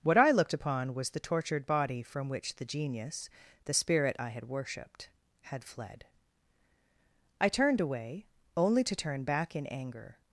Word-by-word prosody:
What 165 Hz, +1 st, +5 dB
I 265 Hz, +5 st, +11 dB
looked 175 Hz, -, +4 dB
upon 135 Hz, -4 st, -2 dB
was 130 Hz, -1 st, -3 dB
the 155 Hz, -, -5 dB
tortured 155 Hz, -4 st, -2 dB
body 140 Hz, -5 st, +1 dB
from 135 Hz, +3 st, -7 dB
which 135 Hz, -1 st, -5 dB
the 130 Hz, -, -9 dB
genius 140 Hz, 0 st, -5 dB, 0.4 s
the 145 Hz, -, -4 dB
spirit 145 Hz, -2 st, +4 dB
I 120 Hz, -2 st, -5 dB
had 115 Hz, -1 st, -10 dB
worshipped 135 Hz, +1 st, -8 dB, 0.3 s
had -, -, -10 dB
fled. -, -, -13 dB, 1.4 s
I 200 Hz, -, +6 dB
turned 265 Hz, 0 st, +4 dB
away, 140 Hz, -, -5 dB, 0.3 s
only 215 Hz, +9 st, +5 dB
to 200 Hz, -, 0 dB
turn 140 Hz, -7 st, -4 dB
back 155 Hz, +4 st, -1 dB
in 145 Hz, -2 st, -6 dB
anger. 125 Hz, -3 st, -10 dB
145 Hz, 165 wpm, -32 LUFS, 130-165 Hz, 1.4 s, I